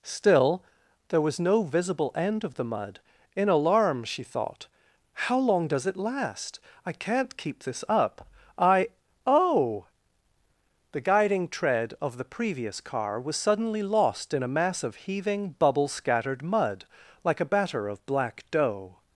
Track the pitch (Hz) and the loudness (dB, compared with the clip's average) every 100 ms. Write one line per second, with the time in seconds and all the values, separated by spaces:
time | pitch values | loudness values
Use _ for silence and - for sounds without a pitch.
0 | - - 208 156 131 185 _ _ _ _ | -12 0 6 6 6 0 _ _ _ _
1 | _ 165 156 139 175 220 175 160 180 165 | _ 0 0 0 2 2 2 -2 -2 -2
2 | 139 156 180 214 175 131 120 110 101 101 | -2 -2 -2 -2 -6 -6 -6 -6 -8 -14
3 | _ _ _ - 202 160 156 214 202 127 | _ _ _ -2 2 4 4 4 2 0
4 | 113 - 123 120 - - - _ _ _ | -6 -10 -6 -4 -4 -8 -20 _ _ _
5 | _ - - 254 254 185 160 139 160 185 | _ -8 -2 2 4 2 2 2 0 -4
6 | 208 269 165 98 - - - - - - | -4 -4 -6 -6 -12 -14 -20 -12 -10 -8
7 | - 247 262 - 151 - - 123 - 208 | -2 -2 -2 -6 -10 -8 -8 -8 0 2
8 | 113 - - - _ - 180 190 190 _ | 2 -2 -20 -20 _ 2 4 4 2 _
9 | _ _ - 285 359 269 123 104 - _ | _ _ 2 4 4 2 2 -2 -10 _
10 | _ _ _ _ _ _ _ _ _ 147 | _ _ _ _ _ _ _ _ _ -6
11 | 151 202 208 196 175 - 151 117 117 - | 2 4 4 0 -2 -2 0 2 -2 -4
12 | 147 120 131 - 233 139 110 - - 123 | -6 -6 -10 -6 -4 -4 -6 -8 -8 -4
13 | 104 107 131 151 - 208 226 214 196 214 | -4 -4 -4 -2 0 0 0 -4 0 2
14 | 147 - - 147 127 147 180 180 127 - | 2 0 -4 -2 0 0 -2 -2 -8 -8
15 | - 196 196 202 196 139 151 135 143 - | -6 -4 -4 -4 -6 2 2 4 -2 -4
16 | - 117 135 131 156 214 127 95 - - | 0 0 0 -6 -2 0 0 -4 -14 -20
17 | - _ 180 151 160 202 190 131 101 101 | -20 _ -4 -2 0 0 0 -4 -6 -8
18 | - 139 120 - - 160 135 101 92 92 | -4 -2 -2 -6 -4 0 0 -2 -12 -20
19 | _ | _